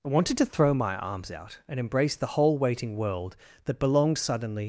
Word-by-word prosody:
I 140 - -6
wanted 175 - +2
to 285 - +5
throw 150 -10 +3
my 115 -8 -1
arms 95 0 -8
out - - -13
and 135 - -7
embrace 130 +4 0
the - - -4
whole 150 0 +3
waiting 120 -4 -2
world 95 -4 -5 0.3
that - - -3
belonged 145 +3 +3
suddenly. 115 -6 -3
130 Hz, 205 wpm, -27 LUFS, 110-145 Hz, 0.3 s, to